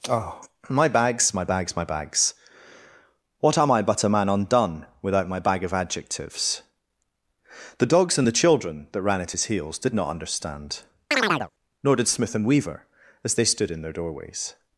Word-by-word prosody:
"Oh, - - -3 0.3
my 150 +4 +4
bags, 120 -3 +3
my 90 -2 -3
bags, 90 0 -2
my 85 - -2
bags! 75 -3 +1 1.1
What 155 +1 +3
am 150 -3 +5
I 115 -4 +4
but - - +1
a 105 - +3
man 100 -1 +2
undone 100 -5 +1 0.2
without 95 -1 0
my 95 0 -4
bag 95 0 0
of 90 0 -5
adjectives!" 90 -3 -3 1.1
The - - +1
dogs 175 +1 +5
and 135 -4 +3
the 115 0 +3
children 85 - +2
that - - -4
ran 100 -1 0
at 90 - -7
his - - 0
heels - - -5
did - - -2
not - - -1
understand, 75 0 -7 1.0
nor 140 -1 +4
did 120 -3 +1
smith 115 - +1
and 110 -1 -1
weaver 140 +4 0 0.4
as - - +1
they 115 - +2
stood 110 -3 +2
in 80 -1 -8
their 80 0 -10
doorways. 80 -4 -7
100 Hz, 175 wpm, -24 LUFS, 85-125 Hz, 1.1 s, am